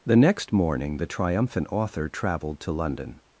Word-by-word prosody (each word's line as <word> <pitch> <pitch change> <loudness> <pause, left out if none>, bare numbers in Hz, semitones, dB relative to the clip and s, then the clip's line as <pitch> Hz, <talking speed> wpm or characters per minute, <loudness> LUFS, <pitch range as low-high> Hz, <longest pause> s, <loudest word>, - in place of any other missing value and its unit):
The 115 - +4
next 150 - +6
morning 80 -7 +1
the - - -2
triumphant 95 +8 -1
author 100 -7 -2
travelled 75 -1 -4
to 85 - -4
London. 75 -4 -5
90 Hz, 160 wpm, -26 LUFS, 75-110 Hz, -, next